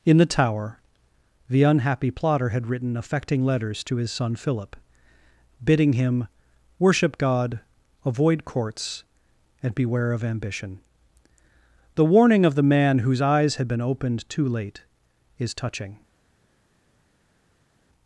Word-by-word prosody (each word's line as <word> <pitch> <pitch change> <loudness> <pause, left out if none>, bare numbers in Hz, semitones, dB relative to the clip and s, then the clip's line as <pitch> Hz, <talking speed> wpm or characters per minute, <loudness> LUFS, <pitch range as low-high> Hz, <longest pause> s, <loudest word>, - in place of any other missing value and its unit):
In 160 -2 +7
the 170 - +8
Tower 115 -7 -1 0.7
the 130 +2 +3
unhappy 140 -3 +3
plotter 145 -3 -1
had 120 +1 -4
written 125 0 -4
affecting 135 +2 -2
letters 110 -6 -2
to 130 - -4
his 120 -1 -3
son 115 +2 -4
Philip, 110 -5 -6 0.9
bidding 155 0 +4
him 125 -1 0 0.5
worship 180 -5 +3
God, 125 -3 -1 0.4
avoid 150 +3 +1
courts, 115 -3 -6 0.6
and 125 -4 -4
beware 120 -1 -1
of 120 -1 -4
ambition. 105 -4 -7 1.2
The 155 - +5
warning 215 +2 +7
of 160 -4 +3
the 145 - +2
man 140 -1 +4
whose 130 +2 0
eyes 145 0 +3
had 130 - -3
been 120 0 -3
opened 125 -2 -4
too 150 -4 -2
late 110 -4 -6 0.6
is 115 -2 -5
touching. 105 -4 -9
125 Hz, 125 wpm, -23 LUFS, 115-145 Hz, 1.2 s, the